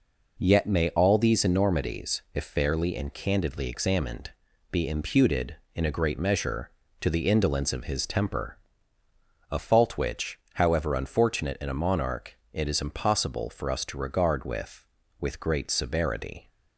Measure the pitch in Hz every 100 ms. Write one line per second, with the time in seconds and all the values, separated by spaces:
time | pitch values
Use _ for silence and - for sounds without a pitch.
0 | _ _ _ - 90 98 - 92 82 -
1 | 92 104 113 113 98 90 101 80 64 50
2 | - - _ - - - 73 80 87 -
3 | 71 - - 98 78 67 64 - 95 92
4 | 64 58 - - _ _ _ 90 73 76
5 | - 139 120 67 62 - _ - 80 78
6 | 80 69 92 101 - 57 - _ _ _
7 | 87 80 80 110 95 69 69 62 - 67
8 | - 98 101 57 53 - _ _ _ _
9 | _ _ _ _ _ 76 - 113 - -
10 | 62 57 - - _ - 87 82 76 67
11 | 67 - 117 - 73 67 71 67 87 92
12 | 64 62 - _ _ 78 73 73 73 -
13 | 107 107 - 58 57 - 67 67 - 67
14 | 67 90 85 71 67 55 - - _ _
15 | _ _ 71 - 82 76 - - 65 82
16 | 78 53 - - _ _ _